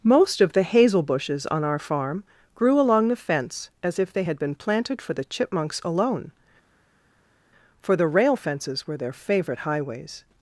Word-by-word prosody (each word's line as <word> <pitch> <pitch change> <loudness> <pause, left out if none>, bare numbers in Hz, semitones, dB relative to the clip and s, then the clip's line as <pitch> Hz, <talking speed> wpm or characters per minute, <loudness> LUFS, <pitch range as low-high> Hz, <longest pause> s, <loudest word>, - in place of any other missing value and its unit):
Most 285 - +5
of 190 - +5
the 190 - +4
hazel 210 -1 +5
bushes 140 +1 -3
on 155 0 -2
our 150 0 0
farm 150 +4 -4 0.3
grew 255 +4 +4
along 225 -5 +5
the 245 - +1
fence 165 - -4
as 175 0 -3
if 190 -1 0
they 190 0 -2
had 160 -5 -4
been 145 0 -3
planted 230 - -2
for - - -5
the 135 -4 -6
chipmunks 160 - -3
alone, 185 +8 -2 1.5
for 190 -2 +2
the 175 -2 +3
rail 220 - +4
fences 140 - -5
were 155 -1 -6
their 125 -2 -7
favorite 175 -3 -2
highways. 150 -2 -6
175 Hz, 175 wpm, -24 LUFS, 150-220 Hz, 1.5 s, Most